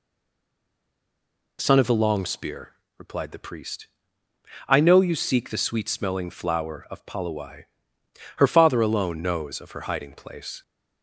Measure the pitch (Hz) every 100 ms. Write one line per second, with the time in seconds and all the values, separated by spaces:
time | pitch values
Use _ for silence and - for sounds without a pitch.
0 | _ _ _ _ _ _ _ _ _ _
1 | _ _ _ _ _ - - 139 123 113
2 | 110 104 92 - 78 73 67 _ _ _
3 | - 87 76 78 - 82 71 - - _
4 | _ _ _ _ - - - 139 165 185
5 | 180 165 - 127 120 107 - 113 104 -
6 | 98 95 90 - 87 82 80 78 - 87
7 | - 101 87 76 71 76 - _ _ _
8 | _ - - - 139 165 160 127 110 110
9 | 92 80 90 85 76 71 - 76 - 85
10 | 71 69 - 73 - - _ _ _ _